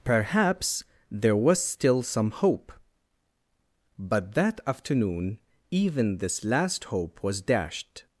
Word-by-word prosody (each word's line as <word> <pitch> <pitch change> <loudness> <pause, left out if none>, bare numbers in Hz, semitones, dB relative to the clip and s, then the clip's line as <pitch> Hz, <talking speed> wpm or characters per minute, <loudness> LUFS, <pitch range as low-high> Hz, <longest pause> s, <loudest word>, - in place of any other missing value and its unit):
Perhaps... 180 - +2 0.3
there 105 +1 +2
was 170 - +5
still 130 -7 +2
some 110 -3 -1
hope. - - 0 1.3
But 95 0 -2
that 215 - +1
afternoon 110 - -2 0.3
even 145 - +1
this 95 +2 -3
last 170 +12 0
hope 90 -4 -6
was 100 -1 -2
dashed. - - -2
115 Hz, 110 wpm, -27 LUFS, 100-160 Hz, 1.3 s, was